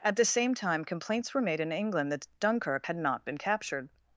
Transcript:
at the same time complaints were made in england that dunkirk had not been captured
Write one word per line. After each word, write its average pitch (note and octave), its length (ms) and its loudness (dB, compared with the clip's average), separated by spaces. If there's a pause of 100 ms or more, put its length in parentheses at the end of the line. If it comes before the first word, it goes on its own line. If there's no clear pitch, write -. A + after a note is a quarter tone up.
at G#3 120 2
the A3+ 100 6
same B3 300 2
time E3 280 0
complaints G#3+ 500 -2
were C4+ 80 2
made E3 180 0
in D#3+ 120 -2
england E3 400 0
that C#3+ 160 -4 (120)
dunkirk G#3 480 0
had E3+ 120 -4
not C#3+ 280 0
been C#3+ 140 -6
captured D3 520 -4 (280)